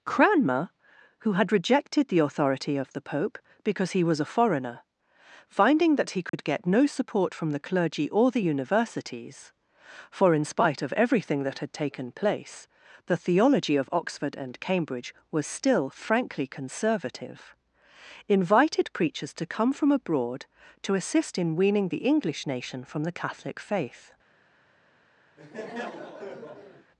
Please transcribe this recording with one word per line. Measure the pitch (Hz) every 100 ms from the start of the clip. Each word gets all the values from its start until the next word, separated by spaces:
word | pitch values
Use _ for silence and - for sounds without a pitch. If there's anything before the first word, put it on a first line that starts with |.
Cranmer, | - - 330 381 175 127 170 _ _ - - _
who | 220
had | 185 208
rejected | 214 170 269 - - 277
the | 175
authority | 147 - 139 131 -
of | 139 131
the | 131
Pope | - 143 202 - _ _
because | - 190 185
he | 190
was | 170 151
a |
foreigner, | 147 - 233 147 127 120 _ _ _ _ - - _
finding | - 208 311 339
that | 269 233
he | 190
could | - -
get | - 139
no | 180 202 285
support | - 240 208 180
from | - 160
the | 143
clergy | - 185 165 - 147
or | 202 254
the | 247
universities | 175 139 127 202 226 - - 120 127 139 - _ _ _ - - -
for | - 190
in | 156
spite | 151 - 170 135
of | 143
everything | - 240 233 - 143
that | 135 -
had | 147
taken | - 147 - 127
place | - 208 131 127 - - _ - - -
the | 175
theology | - 175 254 240 -
of | 143 131
Oxford | 170 - - 143
and | - 131 120
Cambridge | - 185 151 127 - - _
was | 160 -
still | - 269 226 135
frankly | - - - 233 -
conservative | 135 - 131 - 220 220 123 - 127 - - _ _ _ _ - - - -
invited | 196 175 214 311 - -
preachers | - 160 - -
to | - 170
come | - 233
from | 277 285
abroad | 277 - 151 120 127 - _ - _
to | -
assist | 196 - 311 - -
in | 170
weaning | 160 196 208 185
the | -
English | 247 302 185 -
nation | 156 127 - 131
from | 131 156
the | 160
Catholic | 175 139 - 143 -
faith. | - 202 127 - - _ _ _ _ _ _ _ _ _ _ _ _ _ 151 226 220 240 - 170 - 202 196 - - - 135 - _